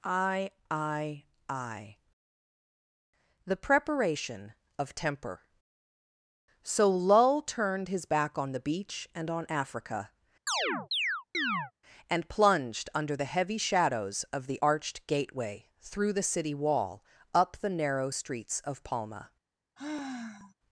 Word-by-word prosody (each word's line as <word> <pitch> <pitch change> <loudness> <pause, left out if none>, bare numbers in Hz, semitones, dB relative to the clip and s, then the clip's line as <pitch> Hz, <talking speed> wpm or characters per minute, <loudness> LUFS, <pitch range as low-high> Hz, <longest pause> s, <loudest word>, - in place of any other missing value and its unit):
I 190 +1 +1 0.2
I 150 -1 -3 0.2
I 110 -6 -7 1.5
The 190 0 0
Preparation 175 - +1 0.3
of 140 -1 -4
Temper 140 - -4 1.2
So 210 -2 +5
Lull 215 +10 +7
turned 195 -7 -1
his 190 -4 -3
back 150 -1 +1
on 135 - -2
the 130 - -4
beach 155 +10 -4
and 165 -1 -6
on 165 0 -3
Africa, 140 -4 -4 2.0
and 170 -2 0
plunged 175 - +4
under 150 -1 -1
the 140 -1 -3
heavy 185 +5 0
shadows 130 - +2
of 135 -2 -5
the 135 -2 -4
arched 150 +1 +1
gateway 125 -7 -3 0.2
through 205 +1 -1
the 200 0 0
city 160 -5 0
wall 145 -11 0 0.3
up 180 +1 +5
the 205 - -2
narrow 140 -6 0
streets 130 -4 -3
of 140 -2 -8
Palma. 110 -4 -7
150 Hz, 110 wpm, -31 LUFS, 135-190 Hz, 2.0 s, Lull